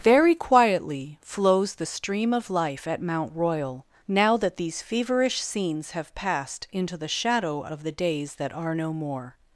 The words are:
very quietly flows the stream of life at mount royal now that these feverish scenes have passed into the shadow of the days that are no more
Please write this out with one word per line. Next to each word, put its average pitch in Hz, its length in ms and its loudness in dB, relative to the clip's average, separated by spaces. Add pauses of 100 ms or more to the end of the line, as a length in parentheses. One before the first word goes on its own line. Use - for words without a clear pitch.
very 302 300 8
quietly 170 880 2
flows 190 540 2
the 165 100 -4
stream 214 480 -2
of 240 160 -2
life 165 380 -2
at 160 160 -4
mount 160 320 -4
royal 151 500 -2 (220)
now 208 280 4
that 214 220 0
these 170 240 -4
feverish 254 580 0
scenes 160 520 -4
have 165 240 -8
passed 156 560 -4
into 180 260 -4
the 156 100 -8
shadow 175 560 -2
of 151 200 -10
the 156 80 -4
days 147 460 -2
that 139 140 -4
are 165 220 -4
no 160 200 -2
more 139 440 -6 (180)